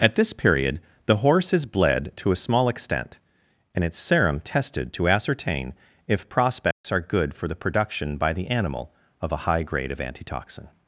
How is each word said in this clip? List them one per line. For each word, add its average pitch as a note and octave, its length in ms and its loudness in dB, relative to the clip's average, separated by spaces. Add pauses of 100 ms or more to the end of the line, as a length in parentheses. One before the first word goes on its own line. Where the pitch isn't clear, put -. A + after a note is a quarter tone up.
At A2+ 140 2
this A3 180 2
period C#2 480 2 (240)
the G#2+ 120 4
horse D3 360 4
is D#3 140 0
bled C#2+ 480 2
to - 160 0
a F#2 40 4
small A#2+ 320 0
extent, - 520 -4 (560)
and F2+ 80 2
its E2+ 160 -2
serum F2+ 400 2
tested D2 540 -4
to F2 140 0
ascertain F2 680 0 (340)
if - 220 -2
prospects - 640 -2
are F#2 100 0
good D#2+ 340 -2
for - 120 -6
the D#2+ 80 -4
production E2 640 -2
by D#2+ 160 2
the F2+ 140 -4
animal F#2+ 440 -4 (300)
of D#2+ 120 -2
a D#2 100 -6
high E2 200 2
grade C2+ 280 -4
of C#2 80 -6
antitoxin. - 720 -10 (180)